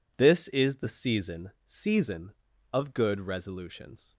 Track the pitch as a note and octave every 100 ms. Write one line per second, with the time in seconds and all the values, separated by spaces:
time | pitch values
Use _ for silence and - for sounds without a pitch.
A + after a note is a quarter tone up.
0 | _ - C3+ F3 - C3+ C3+ C3+ D3 -
1 | C3 A2 F#2 E2+ F#2 _ - - G#3 G#3+
2 | A#2 E2+ F#2 _ _ _ _ C3 C#3+ C3
3 | A2 G2+ F#2+ F#2 G2 F#2 F2 - - A2
4 | -